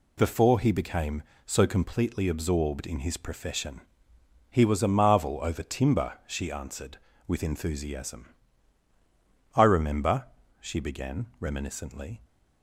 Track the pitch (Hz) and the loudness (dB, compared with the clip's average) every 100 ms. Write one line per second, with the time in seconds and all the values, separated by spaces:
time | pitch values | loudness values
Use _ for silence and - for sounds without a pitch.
0 | _ - 107 - 117 120 120 98 85 90 | _ 0 0 4 4 6 2 0 -2 -4
1 | 76 76 - _ - - 95 95 82 - | -2 -6 -10 _ -4 2 4 2 0 0
2 | 117 - 95 80 80 87 76 71 - 78 | -2 0 -2 -2 0 2 0 -4 -6 -6
3 | 78 - - 78 80 - 78 - _ _ | -6 -6 -10 -10 -8 -8 -8 -14 _ _
4 | _ - _ _ _ - 107 101 104 98 | _ -20 _ _ _ 4 4 4 2 4
5 | 104 104 71 71 82 82 - - 135 101 | 6 6 2 -4 -4 -6 -8 0 2 2
6 | 65 - - - 85 71 67 - 67 - | -2 -8 -12 -8 -6 -6 -10 -12 -14 -16
7 | _ _ - 87 80 71 85 71 73 69 | _ _ -6 -2 -2 -2 -4 -4 -8 -10
8 | 65 60 - _ _ _ _ _ _ _ | -10 -14 -20 _ _ _ _ _ _ _
9 | _ _ _ _ _ - 110 90 76 73 | _ _ _ _ _ 4 6 6 2 0
10 | 73 123 - _ _ _ - - 76 65 | 0 0 -4 _ _ _ -8 -6 -6 -8
11 | 65 73 117 _ 78 69 69 - 73 71 | -8 -8 -10 _ -6 -4 -6 -10 -12 -12
12 | 71 113 - _ _ _ | -12 -14 -18 _ _ _